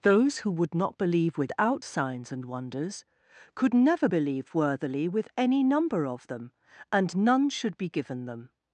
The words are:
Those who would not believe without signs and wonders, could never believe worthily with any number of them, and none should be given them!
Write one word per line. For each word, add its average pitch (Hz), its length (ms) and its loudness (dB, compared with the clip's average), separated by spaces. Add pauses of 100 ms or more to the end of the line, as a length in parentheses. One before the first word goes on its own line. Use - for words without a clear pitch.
Those 220 380 4
who 214 100 -2
would 170 240 0
not 170 240 -2
believe 170 400 0
without 214 480 -2
signs 131 480 -6
and 127 140 -8
wonders, 127 580 -8 (500)
could 247 200 2
never 277 340 4
believe 143 480 0
worthily 147 560 0
with 208 260 -4
any 262 280 2
number 262 420 0
of 123 220 -8
them, 120 260 -12 (400)
and 190 240 2
none 254 340 4
should - 280 -4
be 180 120 -6
given 127 360 -6
them! 120 260 -12 (220)